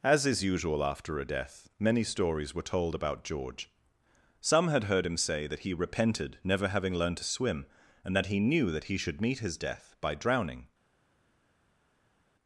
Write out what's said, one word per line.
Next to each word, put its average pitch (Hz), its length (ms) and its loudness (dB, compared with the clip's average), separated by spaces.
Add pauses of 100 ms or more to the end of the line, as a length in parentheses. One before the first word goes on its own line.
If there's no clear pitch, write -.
As 139 220 6
is 120 180 2
usual 85 400 2
after 71 360 -2
a 69 60 -4
death, 67 440 -6 (100)
many 113 240 4
stories 80 520 0
were 82 80 -4
told 85 320 -2
about 76 280 -4
George. 67 460 -8 (680)
Some 170 300 4
had 131 160 2
heard 95 200 2
him 85 100 -2
say 76 300 -2
that 73 140 -6
he 92 160 -4
repented 87 680 0
never 95 260 2
having 95 260 0
learned 85 220 0
to - 60 -10
swim, 90 440 -2 (360)
and 92 120 -2
that 95 100 4
he 98 140 0
knew 120 320 4
that 78 140 -4
he 98 120 -2
should 80 240 -4
meet 123 180 -2
his 87 180 -4
death - 440 -8
by 76 140 -2
drowning. 76 540 -2 (1800)